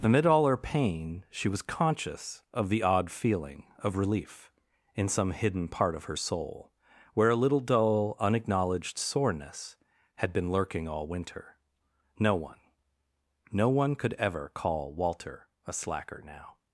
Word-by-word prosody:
Amid 125 +8 +6
all 155 -3 +7
her 130 -2 +4
pain 90 - -2
she - - -3
was 100 -1 -1
conscious 160 -3 -2
of 105 -4 -1
the 110 +2 +2
odd 90 -2 +3
feeling 80 - -2
of 100 -2 -2
relief 100 -2 -2 0.4
in 100 - 0
some 100 -1 +1
hidden 95 -5 -1
part - - 0
of - - -11
her - - -6
soul, - - -4 0.4
where 110 +1 +6
a 115 - +5
little 140 +4 +4
dull, 110 -5 +3
unacknowledged 95 -5 0
soreness 105 - -2 0.4
had 90 - -2
been 90 0 -1
lurking 95 -4 -1
all 75 -1 -5
winter. 85 +1 -9 0.6
No 105 -2 +4
one 80 -5 -7 0.9
no 105 +5 +3
one 140 +1 +3
could 120 -3 -2
ever 90 -10 -2
call 75 -3 -3
Walter 85 0 -4 0.2
a - - -9
slacker - - -5
now. - - -18
100 Hz, 150 wpm, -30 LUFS, 85-115 Hz, 0.9 s, all